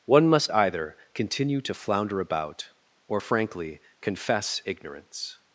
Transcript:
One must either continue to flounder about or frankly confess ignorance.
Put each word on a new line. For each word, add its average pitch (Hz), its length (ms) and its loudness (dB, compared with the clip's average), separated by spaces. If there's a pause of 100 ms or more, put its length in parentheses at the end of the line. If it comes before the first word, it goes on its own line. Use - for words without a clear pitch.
One 147 220 8
must 156 240 4
either 87 460 0 (160)
continue 139 480 -2
to 107 120 -6
flounder 101 480 -2
about 78 520 -6 (360)
or 104 120 -2
frankly 95 600 -2 (220)
confess 104 640 -2
ignorance. - 720 -10 (160)